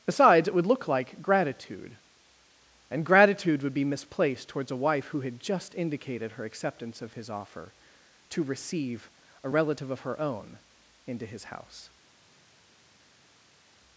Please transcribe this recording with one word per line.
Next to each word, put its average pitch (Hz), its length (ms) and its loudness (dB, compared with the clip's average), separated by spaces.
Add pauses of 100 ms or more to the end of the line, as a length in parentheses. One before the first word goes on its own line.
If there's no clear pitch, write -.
Besides 180 420 8
it - 60 -2
would 175 120 4
look 254 220 2
like 131 340 -2
gratitude, 127 760 0 (920)
and 147 160 -2
gratitude 185 580 6
would 139 100 -4
be 139 120 0
misplaced 143 640 -2
towards 143 220 -6
a 139 40 -4
wife 139 320 0
who 147 140 -4
had 123 180 -8
just - 360 -6
indicated 131 580 -4
her 113 120 -8
acceptance 117 560 -8
of 117 120 -12
his 113 160 -12
offer 101 440 -12 (560)
to 175 140 -4
receive 131 680 -6 (320)
a 135 60 -6
relative 147 440 0
of 127 100 -6
her 127 180 -6
own 113 400 -6 (480)
into 120 200 -8
his 104 180 -14
house. - 460 -16 (2000)